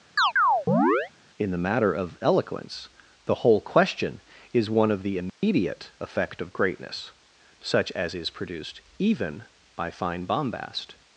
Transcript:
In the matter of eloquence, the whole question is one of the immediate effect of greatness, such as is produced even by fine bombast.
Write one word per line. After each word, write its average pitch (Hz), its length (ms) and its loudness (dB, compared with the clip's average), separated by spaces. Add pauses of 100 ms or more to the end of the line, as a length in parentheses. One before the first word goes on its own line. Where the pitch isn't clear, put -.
(1400)
In 104 140 -2
the 90 80 0
matter 101 340 4
of 85 280 -4
eloquence, - 680 0 (360)
the 110 100 2
whole 110 240 6
question 98 600 0 (300)
is 110 180 2
one 110 220 4
of 95 100 0
the 98 160 -4
immediate 95 840 -2
effect - 420 -4
of 90 120 -10
greatness, - 600 -4 (460)
such - 340 0
as 90 200 -4
is 85 160 -8
produced 82 520 -12 (180)
even 117 460 -2 (300)
by 85 140 -6
fine 90 360 -6
bombast. - 720 -6 (200)